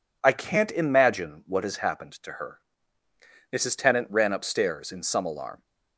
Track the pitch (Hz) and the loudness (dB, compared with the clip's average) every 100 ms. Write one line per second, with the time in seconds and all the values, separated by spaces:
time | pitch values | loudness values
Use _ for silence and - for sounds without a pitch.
0 | _ _ 135 135 - 185 208 - 156 135 | _ _ 2 2 -2 0 0 0 4 6
1 | 127 95 82 76 82 92 98 - 95 80 | 6 2 -8 -10 -4 -2 -2 -4 -4 -4
2 | 73 - - - - - _ _ _ _ | -14 -16 -16 -12 -12 -14 _ _ _ _
3 | _ _ - - _ 127 127 - 135 120 | _ _ -20 -20 _ -4 -4 2 4 2
4 | 120 104 104 98 - - 95 76 73 92 | 0 2 2 0 -4 0 0 -2 -10 -10
5 | 82 110 87 73 62 50 _ _ _ | -4 -2 -2 -6 -10 -14 _ _ _